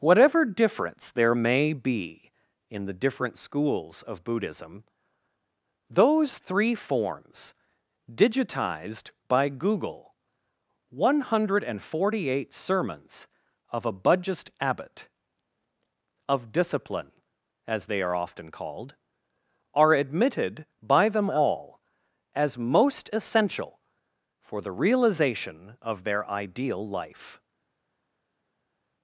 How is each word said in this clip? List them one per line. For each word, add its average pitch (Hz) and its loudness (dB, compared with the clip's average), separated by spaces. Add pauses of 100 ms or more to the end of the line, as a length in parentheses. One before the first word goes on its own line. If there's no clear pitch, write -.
Whatever 254 6
difference 208 -2
there 117 4
may 127 2
be 110 -6 (400)
in 101 -6
the 98 -6
different 123 -4
schools 110 -4
of 92 -12
Buddhism, 90 -6 (1080)
those 269 4
three 214 0
forms - -4 (580)
Digitized 113 -2 (180)
by 139 4
Google 135 -4 (760)
one 233 2
hundred 202 -2
forty 196 -2
eight 139 -4
SERMONS 113 -4 (460)
OF 117 -6
A 113 -2
BUDDHIST 170 0 (100)
ABBOT - -6 (1200)
of 120 -2
discipline, 123 -2 (560)
as 110 -4
they 101 -2
are 90 0
often 85 -6
called, 82 -12 (800)
are 156 6
admitted 143 0 (160)
by 151 4
them 202 0
all 110 0 (520)
as 143 -2
most 160 2
essential 208 -2 (580)
for - -8
the 95 -8
realization 139 0
of 107 -4
their 104 -2
ideal 101 -4
life. 87 -10 (1600)